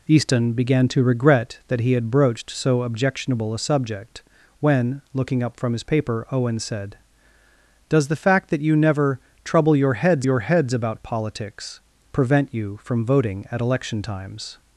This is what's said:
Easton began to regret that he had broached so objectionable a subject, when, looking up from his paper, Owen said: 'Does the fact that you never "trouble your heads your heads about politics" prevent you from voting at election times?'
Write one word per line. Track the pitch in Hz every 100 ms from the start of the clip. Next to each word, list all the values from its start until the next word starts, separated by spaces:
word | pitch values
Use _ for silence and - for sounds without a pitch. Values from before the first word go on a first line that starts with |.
| -
Easton | 151 - 123 117
began | 117 123 131 127
to | 143
regret | 123 120 139 131 110 - _
that | 123
he | 120
had | 123 117
broached | 135 135 110 -
so | - - 123
objectionable | 123 113 135 - - 120 110
a | 110
subject, | - 143 117 101 101 - _ _ _ _
when, | 147 135 120 139 _
looking | 131 123 127
up | 120 -
from | 123
his | 117
paper, | - 156 139 113 -
Owen | 135 120 113
said: | - 110 98 - _ _ _ _ _ _ _ _ _
'Does | 156 143
the |
fact | 156 196 185 -
that | 160
you | 151
never | 156 156 147 143 127 _ _
"trouble | - 170 156
your | 147 139
heads | 107 180 156
your | 127 127
heads | 101 175 131
about | 127 113 107
politics" | - 117 107 - 104 - - - _ _ _
prevent | - 123 143 139
you | 113 104 101
from | - 120 113
voting | 139 120 95 -
at | 117
election | 120 127 - 110
times?' | 98 98 95 107 - - _